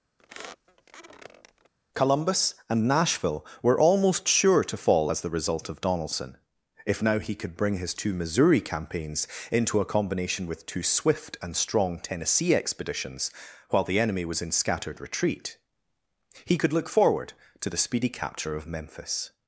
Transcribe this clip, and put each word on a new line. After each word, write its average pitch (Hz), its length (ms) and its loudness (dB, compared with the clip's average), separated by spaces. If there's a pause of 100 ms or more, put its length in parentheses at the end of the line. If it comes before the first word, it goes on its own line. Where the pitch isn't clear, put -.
(1900)
Columbus 151 600 2 (160)
and 113 180 2
Nashville 135 560 2 (180)
were 120 180 4
almost 190 460 4
sure 180 380 4
to - 140 -6
fall 82 340 4
as 82 140 -2
the 87 80 -4
result 82 400 -2
of 78 100 -10
Donelson. 80 540 -4 (500)
If - 160 0
now 107 180 2
he 104 160 -4
could 87 220 -8
bring 104 220 0
his 90 160 -6
two 104 180 -2
Missouri 95 480 4
campaigns 78 680 -6 (240)
into 113 300 2
a 92 40 0
combination 92 600 -2
with 82 200 -8
two 87 160 -6
swift - 580 -2
and 85 160 -8
strong 90 420 0
Tennessee 98 560 0
expeditions, - 760 -4 (400)
while 95 140 2
the 92 140 0
enemy 98 260 0
was 82 180 -4
in 85 80 -6
scattered - 500 -2
retreat, - 560 -4 (880)
he 175 140 2
could 147 140 2
look 160 160 -2
forward 110 440 4 (280)
to 95 100 -4
the 85 60 -4
speedy 120 320 0
capture - 460 -6
of 78 120 -6
Memphis. - 640 -8 (160)